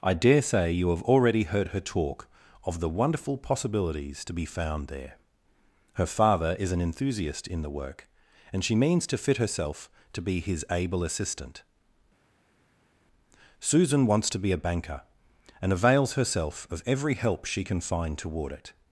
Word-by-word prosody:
I 95 0 +3
dare 130 - +7
say 85 -9 +2
you 90 +1 +1
have 85 0 0
already 120 -3 +6
heard 100 -4 -1
her - - -3
talk 70 - -4 0.4
of 85 -3 -5
the 85 -1 -1
wonderful 140 - 0
possibilities 85 - -3
to - - -9
be 85 -1 -4
found 75 -3 -5
there. 65 -1 -12 0.8
Her - - 0
father 95 -6 +3
is 95 -2 -2
an 90 -1 0
enthusiast 90 - -3
in 85 -2 -5
the 75 - -7
work, 70 -2 -10 0.4
and 95 -1 -2
she 115 - +2
means 160 +9 +4
to 140 -6 -1
fit 140 +1 +1
herself 100 - -3 0.2
to - - -6
be 90 0 -2
his 85 -2 -4
able 90 0 -1
assistant. 80 - -4 2.0
Susan 145 -5 +5
wants 105 0 +4
to - - -3
be 100 0 0
a 90 - +2
banker, 85 -2 -4 0.6
and 95 +1 +1
avails 125 +7 +5
herself 100 - -1
of 85 - -8
every 135 +3 +1
help 115 -8 -1
she 95 - -2
can 90 -1 -3
find 85 -3 -3
toward 80 -3 -6
it. 75 - -14
90 Hz, 170 wpm, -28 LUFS, 80-120 Hz, 2.0 s, dare